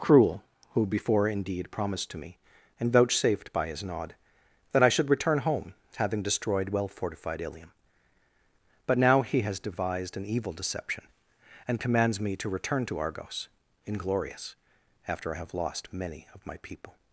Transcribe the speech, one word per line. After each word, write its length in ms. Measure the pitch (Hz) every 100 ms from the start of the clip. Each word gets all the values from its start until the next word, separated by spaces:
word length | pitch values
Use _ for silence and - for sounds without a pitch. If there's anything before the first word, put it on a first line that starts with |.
Cruel, 420 | - 147 98 87 _ _ _
who 180 | - 104
before 400 | 104 - 107 104
indeed 420 | 101 95 90 90
promised 400 | - 101 95 -
to 80 | 78
me, 220 | 76 - _ _ _ _
and 120 | 120
vouchsafed 600 | 120 123 - 120 101 -
by 140 | - 80
his 160 | 78
nod, 320 | 95 82 82 - _ _ _ _ _
that 100 | 139
I 80 | 127
should 220 | - 139
return 260 | 139 - 147
home, 380 | 131 135 87 - _ -
having 260 | 104 104
destroyed 460 | 98 - - 98 98
well 180 | 101 101
fortified 520 | - 87 80 82 80
Ilium. 320 | 80 80 85 _ _ _ _ _ _ _ _ _ _ _ -
But 100 |
now 280 | 127 127 135
he 180 | - 135
has 180 | 104 95
devised 580 | 107 90 92 92 92 98
an 80 |
evil 280 | 101 117 104
deception, 500 | 82 - - - - - _ _ _ _ - -
and 140 | 117
commands 400 | 123 117 117 98
me 160 | 104 95
to 120 | 107
return 360 | 95 - 139
to 140 | 120 80
Argos, 500 | 78 76 82 - - _ _ _ -
inglorious, 680 | 104 90 95 73 - - - _ _ _ _ -
after 260 | 82 82
I 40 | 80
have 140 | -
lost 400 | 87 82 - -
many 360 | 92 87 78 -
of 140 | - -
my 120 | 78
people. 400 | - 87 - _ _